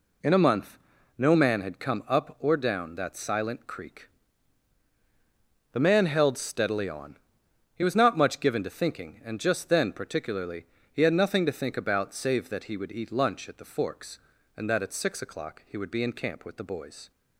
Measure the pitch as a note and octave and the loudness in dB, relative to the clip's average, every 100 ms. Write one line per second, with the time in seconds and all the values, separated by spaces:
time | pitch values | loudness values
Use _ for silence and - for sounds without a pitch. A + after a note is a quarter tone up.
0 | _ _ C#3+ F#3+ D#3 G#2+ - - _ _ | _ _ 4 6 6 4 -2 -20 _ _
1 | _ - C3+ E3 C3+ G#2+ F#2+ F2 - A2 | _ 0 4 6 6 2 -4 -6 -4 -4
2 | - C#3 D3 - C#3 D#3+ B2 F#2+ E2 E2+ | 0 0 0 -4 0 0 0 -2 -6 -8
3 | F2+ - - G#2+ A2 B2 - - D#2 - | -8 -8 -4 -2 -2 -6 -12 -14 -14 -18
4 | - _ _ _ _ _ _ _ _ _ | -20 _ _ _ _ _ _ _ _ _
5 | _ _ _ _ _ _ _ A#2+ E3 G#3+ | _ _ _ _ _ _ _ 0 4 4
6 | F3+ D#3 D3 B2 - - G#2 G#2+ F#2+ D2+ | 4 4 2 2 -8 -2 0 0 -4 -6
7 | C#2+ - _ _ _ _ _ _ F3+ G3+ | -12 -18 _ _ _ _ _ _ 0 6
8 | A#3 E3+ C#3 - C#3 A2+ F#2 - E3+ - | 4 6 2 4 0 0 -4 -2 -2 -2
9 | E2 - A2+ A2 F3+ E3+ - E3 A2 - | -14 -14 -10 -4 -2 -2 2 2 2 -4
10 | G2 D#3+ - G2 F2 E2+ - _ _ - | -4 -4 -4 -6 -6 -10 -14 _ _ 2
11 | D#3+ E3+ G3 G3 D#3+ - B2+ A#2 G#2+ G2+ | 4 4 2 2 0 -2 -4 -4 0 0
12 | G2 - C3+ B2+ - G2 - G2+ F#2 G#2 | -2 -4 0 0 -2 -8 -6 -8 -6 -8
13 | A2 A2+ C3 F2+ - - E2 - G#2+ - | -4 0 0 -2 -14 -16 -10 -4 -4 -6
14 | - - _ _ _ - G#2+ A2 F#2+ - | -18 -20 _ _ _ -8 -2 0 -2 -4
15 | G3 - - - D#2 - _ G#2+ F#2 A#2 | -6 -6 -12 -10 -12 -12 _ -8 -6 -4
16 | A#2+ A#2 B2 D#2 F2 - G2 F2+ D2 - | -4 -4 -8 -8 -14 -12 -8 -8 -10 -18
17 | - _ _ | -20 _ _